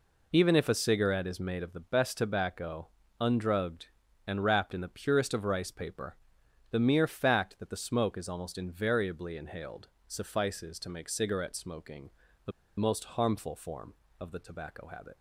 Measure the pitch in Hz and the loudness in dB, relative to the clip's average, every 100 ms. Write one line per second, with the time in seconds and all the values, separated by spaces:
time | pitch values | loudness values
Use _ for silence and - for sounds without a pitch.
0 | _ _ _ 160 175 160 135 113 - 107 | _ _ _ 4 6 6 4 2 2 4
1 | 101 95 92 90 92 90 87 87 82 123 | 4 2 0 -4 -4 -2 -4 -8 0 2
2 | 127 - 110 101 92 - 85 80 - _ | 2 0 0 2 0 -2 -6 -6 -12 _
3 | _ _ 120 120 110 104 90 82 - _ | _ _ 2 4 4 4 2 -6 -18 _
4 | _ _ - 98 101 107 92 92 90 - | _ _ -4 0 4 4 2 -6 -6 -4
5 | - 143 135 117 101 95 90 - 82 - | 2 2 2 -2 0 -2 -2 -8 -10 -8
6 | 67 - _ _ _ _ _ 117 120 147 | -12 -12 _ _ _ _ _ 4 6 6
7 | 156 - 131 113 95 - - - - 120 | 2 2 4 4 2 -8 -10 -8 -2 2
8 | 107 92 87 87 90 - 92 85 107 120 | 2 -2 -8 -6 -6 -6 -8 -2 2 2
9 | 95 80 87 80 71 90 69 52 - _ | 0 -4 -8 -8 -8 -8 -10 -12 -18 _
10 | _ - 101 110 101 - 82 80 95 85 | _ -10 -4 0 0 -2 -10 -12 -10 -10
11 | 80 - 107 95 87 - 92 80 - 73 | -6 -2 0 0 -2 -6 -8 -10 -12 -14
12 | 69 _ _ _ - - _ - 107 107 | -14 _ _ _ -12 -12 _ 0 2 2
13 | - - 117 104 80 78 - 71 67 - | -4 0 2 2 -4 -10 -10 -10 -12 -20
14 | _ _ 90 85 - 85 78 - - - | _ _ -10 -10 -10 -12 -12 -12 -14 -14
15 | - - | -14 -18